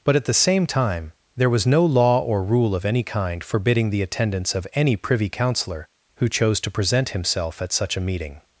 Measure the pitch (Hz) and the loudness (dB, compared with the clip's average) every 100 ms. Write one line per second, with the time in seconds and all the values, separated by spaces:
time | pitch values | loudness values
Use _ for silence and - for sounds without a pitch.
0 | - 139 - - - 190 175 135 120 87 | 2 0 0 2 2 2 0 0 0 -2
1 | 80 _ _ - 127 117 123 147 170 127 | -8 _ _ 0 2 4 4 4 4 4
2 | 120 123 - 104 95 120 113 92 98 123 | 4 4 0 -2 2 2 2 0 0 -2
3 | 110 107 92 85 - 110 98 117 110 101 | -2 -4 -2 -4 -4 -2 2 2 0 0
4 | 95 - 110 95 92 95 90 139 147 104 | -2 -2 -2 -2 -2 -4 -4 0 2 0
5 | - 120 104 - 127 120 - 80 - _ | 0 0 0 -2 -2 -2 -6 -8 -10 _
6 | _ _ 117 - 110 104 - - 98 123 | _ _ -2 2 0 0 -2 -2 0 0
7 | 127 95 87 95 82 - 92 - 95 95 | 0 -4 -4 -4 -4 -6 -6 -4 -2 -2
8 | 92 90 78 71 _ _ | -2 -4 -6 -12 _ _